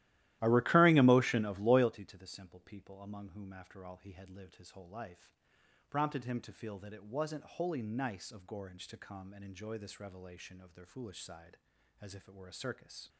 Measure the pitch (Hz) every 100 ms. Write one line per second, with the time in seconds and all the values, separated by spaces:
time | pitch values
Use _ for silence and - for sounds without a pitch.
0 | _ _ _ _ 113 120 - 170 170 156
1 | 127 127 123 113 107 98 107 127 120 -
2 | 98 90 95 - 90 92 - 101 95 98
3 | 98 104 101 95 98 95 92 98 92 90
4 | 101 92 95 95 92 - 87 95 87 107
5 | 104 87 - _ _ _ _ _ _ 143
6 | 147 135 117 120 110 - 110 101 101 104
7 | 104 127 151 147 - - 175 151 107 117
8 | 131 95 - 110 92 104 95 90 - 110
9 | - 98 95 101 98 92 107 110 98 -
10 | 101 92 92 90 - 92 92 87 90 131
11 | 113 87 - 82 85 - _ _ _ _
12 | 101 95 - 98 92 - 131 - - -
13 | -